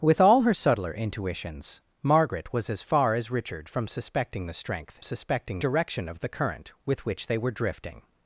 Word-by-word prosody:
With 155 0 +5
all 210 +7 +10
her 235 -2 +5
subtler 95 - +2
intuitions, 95 -8 -5 0.2
Margaret 155 +2 +3
was 120 -3 -2
as 100 -5 -3
far 140 -7 +3
as 115 0 -2
Richard 90 -11 -5
from 125 -4 -3
suspecting 90 -2 -3
the 85 - -8
strength - - -7
suspecting 95 - -3
direction 140 - 0
of 85 +1 -10
the - - -4
current - - -4
with - - -2
which - - -2
they 115 - 0
were 125 +3 -1
drifting. 110 - -5
115 Hz, 180 wpm, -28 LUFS, 90-150 Hz, 0.2 s, all